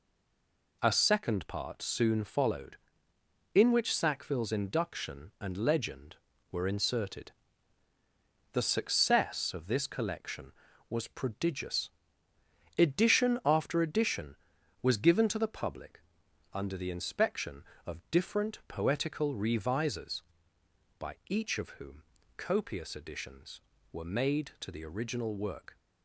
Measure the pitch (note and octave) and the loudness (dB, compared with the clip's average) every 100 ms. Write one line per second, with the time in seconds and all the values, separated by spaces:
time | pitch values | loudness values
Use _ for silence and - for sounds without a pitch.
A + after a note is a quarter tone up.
0 | _ _ _ _ _ _ _ _ A2+ - | _ _ _ _ _ _ _ _ 2 4
1 | - G#3 - G#2 - E2 C2+ - - - | 2 2 2 -2 -2 -6 -6 -8 -6 2
2 | A2+ A2 G#2 - B2+ D2+ C2+ - _ _ | 2 2 -2 0 0 0 -8 -16 _ _
3 | _ _ _ _ _ F#3 A#3+ A#3+ A3+ - | _ _ _ _ _ 6 6 6 2 2
4 | D#3+ C#3+ - C3+ A2 G#2+ G2 D#3+ E3+ - | 2 0 -2 0 2 0 2 0 -2 -6
5 | - C#2 F2 _ G2 F#2 A#2+ D#3+ F2 C2+ | -8 -8 -12 _ -4 0 2 2 -2 -8
6 | D2 - _ _ _ F2+ F#2 G2+ - A#2+ | -16 -20 _ _ _ -2 0 0 0 -2
7 | G2+ - - _ _ _ _ _ _ _ | -2 -8 -14 _ _ _ _ _ _ _
8 | _ _ _ _ _ B2+ - - - - | _ _ _ _ _ -2 0 -2 0 0
9 | - A#3 F#2 - - F2 E2 B2+ - - | 4 4 2 -6 -6 -6 -2 -2 -2 -4
10 | G#2+ D#2+ - - C2+ _ - _ _ A#2 | -4 -4 -8 -10 -12 _ -20 _ _ -6
11 | - - B2+ A2 E3+ C#3+ - - - _ | -6 -4 -4 0 -2 -2 -2 -2 -4 _
12 | _ _ _ _ _ _ _ - E3 C3+ | _ _ _ _ _ _ _ 4 4 6
13 | A3+ - B3 A#3+ - D#3+ - E3+ E3 G#3 | 4 6 4 4 4 4 4 0 2 2
14 | A3+ - D2+ - _ _ _ _ B2 G#2+ | 0 -2 -8 -14 _ _ _ _ 2 6
15 | D#3 F3+ A3+ G#3+ G#3+ - F#2+ C#2 C#2+ - | 6 6 4 2 -2 -2 -4 -4 -16 -18
16 | _ _ _ _ _ G2 G2+ F#2 F2+ F2 | _ _ _ _ _ -2 -2 -2 -2 -2
17 | - - A3 - - C#2 - - - E2 | -6 0 0 0 -8 -10 -18 -12 -10 -10
18 | _ E3+ - G#3 G#3+ - _ - G#2+ C#3 | _ 0 2 -2 -2 -6 _ -2 0 0
19 | - - D3+ A#2 A2 A#2 G#2 C3+ D#3 F#2 | -4 -2 -2 0 0 2 2 0 0 -4
20 | - - _ _ _ _ _ _ _ _ | -8 -12 _ _ _ _ _ _ _ _
21 | D2+ - - G3+ G#3+ - F2+ - C#2 C#2+ | -8 -8 -4 -4 -2 -4 -4 -10 -14 -14
22 | _ _ _ - - G3+ - F#2+ D#2 D2 | _ _ _ -14 0 0 0 -6 -6 -10
23 | D2 C#2+ - C2+ C2+ - _ _ _ E2+ | -8 -10 -10 -14 -16 -18 _ _ _ -8
24 | E2 G#2+ C3+ D3 D3 - - E2+ D#2 F2+ | -4 0 2 0 -4 -12 -12 -10 -8 -6
25 | A#2 A#2+ A2+ G#2 G#2 D2+ - - _ _ | -4 -2 -4 -2 -4 -6 -12 -20 _ _